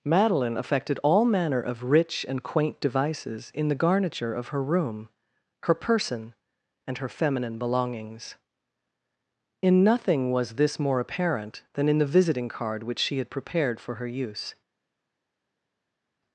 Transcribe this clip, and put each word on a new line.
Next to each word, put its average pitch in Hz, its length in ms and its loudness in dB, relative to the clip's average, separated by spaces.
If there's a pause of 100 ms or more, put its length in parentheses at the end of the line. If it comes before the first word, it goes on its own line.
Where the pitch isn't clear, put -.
Madeline 156 540 2
affected 135 460 -2
all 185 220 4
manner 170 360 0
of 120 220 -6
rich 151 440 2
and 131 140 -4
quaint - 380 0
devices 131 720 -2
in 151 140 -2
the 147 80 2
garniture 165 580 0
of 120 140 -6
her 143 160 -2
room, 131 460 -2 (540)
her 165 120 4
person, 117 580 -2 (540)
and 135 100 -4
her 131 120 -6
feminine 123 500 -2
belongings. 120 760 -4 (1300)
In 185 220 6
nothing 175 480 2
was 123 240 0
this 143 240 0
more 139 200 0
apparent 123 600 -4 (120)
than 147 140 0
in 151 120 4
the 151 80 4
visiting 139 420 2
card 110 320 -4
which 113 160 -6
she - 220 -2
had 127 100 -6
prepared 135 500 -2
for 120 160 -8
her 120 120 -8
use. 120 480 -8 (1800)